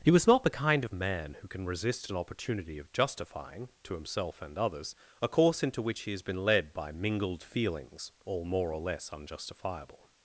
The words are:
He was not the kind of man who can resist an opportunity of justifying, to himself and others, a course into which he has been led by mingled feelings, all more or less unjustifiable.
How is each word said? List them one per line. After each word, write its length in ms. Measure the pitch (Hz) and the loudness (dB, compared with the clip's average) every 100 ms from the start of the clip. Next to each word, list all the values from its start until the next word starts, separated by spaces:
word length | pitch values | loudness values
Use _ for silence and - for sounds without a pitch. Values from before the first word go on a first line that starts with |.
He 60 | - | 8
was 160 | 170 | 8
not 200 | - 247 | 10 8
the 60 | 165 | 6
kind 360 | - 151 151 | 0 2 2
of 100 | 123 | 0
man 460 | 90 95 90 76 - | -2 0 0 -4 -10
who 80 | - | -10
can 180 | 95 92 | -6 -4
resist 440 | 87 110 123 - | 0 -2 -2 -4
an 80 | 92 | -4
opportunity 600 | 87 - - 107 82 73 | -4 -6 -4 -4 -4 -10
of 140 | 73 | -6
justifying, 800 | - - - 87 78 67 78 127 _ | 0 0 -2 -10 -10 -10 -12 -14 _
to 100 | - | -10
himself 480 | 85 80 - 87 - | -8 -6 -4 -4 -6
and 160 | 73 78 | -10 -2
others, 360 | 113 76 73 - - _ | -2 -2 -12 -14 -20 _
a 80 | 117 | 0
course 340 | - 165 160 | 6 6 4
into 180 | 143 - | -2 -2
which 200 | 113 110 | -4 -4
he 100 | - | -6
has 100 | 98 | -6
been 220 | 95 92 | -4 0
led 300 | 98 107 78 | 4 4 2
by 180 | - 76 | -6 -6
mingled 500 | 80 107 107 98 87 | -4 -2 0 0 -4
feelings, 720 | - 120 107 80 64 82 - _ - | -4 0 0 -2 -8 -14 -16 _ -6
all 180 | 92 | -4
more 300 | 85 92 87 | 0 0 0
or 60 | 78 | -2
less 340 | 87 78 - | -4 -4 -8
unjustifiable. 920 | 76 73 80 - - 95 85 - - _ _ | -12 -10 -12 -12 -8 -6 -6 -12 -18 _ _